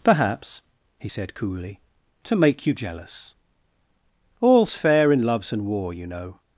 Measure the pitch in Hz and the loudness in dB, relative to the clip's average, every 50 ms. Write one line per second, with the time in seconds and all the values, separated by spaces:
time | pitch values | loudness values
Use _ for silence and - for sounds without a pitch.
0 | _ 233 202 151 127 98 113 - - - - - _ _ _ _ _ _ _ _ | _ 4 4 4 2 0 -2 -4 -10 -20 -20 -20 _ _ _ _ _ _ _ _
1 | - 104 - - 98 90 - - 113 98 92 90 87 95 101 _ _ _ _ _ | -12 -10 -8 -8 -10 -10 -8 -6 -6 -6 -6 -6 -8 -10 -14 _ _ _ _ _
2 | _ _ _ _ _ - 226 196 160 147 139 - - 151 139 - 113 92 85 87 | _ _ _ _ _ -4 0 2 2 2 2 0 -2 -4 -4 -2 -6 -10 -10 -12
3 | - - - - - - _ _ _ _ _ _ _ _ _ _ _ _ _ _ | -14 -16 -20 -20 -20 -20 _ _ _ _ _ _ _ _ _ _ _ _ _ _
4 | _ _ _ _ _ _ _ _ 233 247 254 240 220 - - - - 160 151 151 | _ _ _ _ _ _ _ _ 4 6 6 6 4 2 -2 -2 2 4 4 6
5 | 151 147 143 131 117 117 117 110 95 - 123 107 101 101 104 101 95 90 87 87 | 6 4 4 2 2 0 -2 -2 -4 -6 -6 -6 -4 -4 -4 -4 -4 -6 -8 -10
6 | 87 87 87 87 90 92 90 _ _ _ _ | -12 -12 -10 -10 -12 -12 -16 _ _ _ _